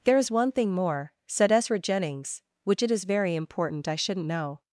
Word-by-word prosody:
"There 255 +1 +6
is 255 -3 +2
one 235 +3 +3
thing 245 -6 +1
more," 160 -6 -2
said 205 0 +4
Ezra 225 0 +4
Jennings, 170 -8 -3 0.2
"which 200 +3 +2
it 240 - +2
is 225 -4 +1
very 200 -3 +1
important 160 -1 -4
I 155 - -1
shouldn't 180 +2 -1
know. 155 -3 -4
190 Hz, 200 wpm, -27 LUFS, 155-220 Hz, 0.2 s, There